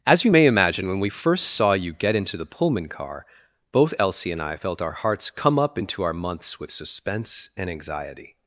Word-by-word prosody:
"As 175 - +6
you 230 - +6
may 160 -4 +8
imagine, 95 - +4
when 95 +1 -3
we 100 0 0
first 170 - +1
saw 105 -3 +4
you 90 -3 -2
get 105 +7 0
into 100 -4 -2
the 80 - -8
Pullman 135 - -1
car, - - -11 0.5
both 155 - +4
Elsie 95 -2 0
and 80 -1 -5
I 75 +1 -5
felt 75 - -6
our - - -4
hearts - - -2
come 145 -1 +2
up 145 0 +1
into 100 - -4
our 85 -1 -1
months 85 0 -6
with - - -11
suspense 110 +2 -4
and 95 -1 -6
anxiety. 75 -3 -9
95 Hz, 215 wpm, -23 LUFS, 85-140 Hz, 0.5 s, may